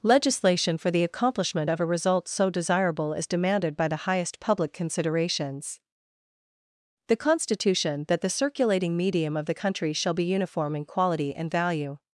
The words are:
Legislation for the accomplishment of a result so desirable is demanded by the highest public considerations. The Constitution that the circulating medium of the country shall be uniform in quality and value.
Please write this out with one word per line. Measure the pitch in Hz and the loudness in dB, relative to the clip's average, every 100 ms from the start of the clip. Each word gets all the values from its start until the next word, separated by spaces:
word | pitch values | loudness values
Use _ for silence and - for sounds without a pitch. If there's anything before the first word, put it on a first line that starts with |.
Legislation | 214 269 277 - 190 180 - 165 | 6 6 6 2 2 2 0 0
for | 180 | 0
the | 170 | 2
accomplishment | 170 - 247 247 175 175 151 | 0 0 0 0 -2 -2 -2
of | 160 | 0
a | |
result | 170 170 185 185 - | 0 0 2 0 0
so | - 190 | 0 0
desirable | 180 170 185 185 160 151 | 0 0 2 2 0 -2
is | 156 - | -4 -2
demanded | 175 185 202 170 | 0 2 2 0
by | 151 160 | -2 -2
the | 156 - | -2 -2
highest | 185 170 - | -2 -2 -6
public | - 202 156 | -2 0 0
considerations. | - 165 - 160 165 165 - 143 139 - - _ _ _ _ _ _ _ _ _ _ _ _ - | -2 -4 -2 -2 0 -2 -2 -4 -6 -10 -14 _ _ _ _ _ _ _ _ _ _ _ _ -2
The | 226 | 0
Constitution | 294 320 - 214 202 185 165 143 147 | 2 0 0 0 0 0 -2 -4 -2
that | 170 | 0
the | 185 | 0
circulating | - 277 - 233 190 180 | 0 -2 0 2 2 0
medium | 170 185 175 156 | 0 0 0 0
of | 156 151 | -2 -4
the | |
country | 160 196 190 160 | -2 -2 -2 -2
shall | 151 185 | -2 -2
be | 170 175 | 0 0
uniform | 190 185 - 147 151 | 0 -2 -2 -2 -4
in | |
quality | 147 - 185 160 143 | -4 0 0 2 -2
and | 139 160 | -4 -4
value. | 170 175 160 143 143 _ | -2 0 -2 -4 -10 _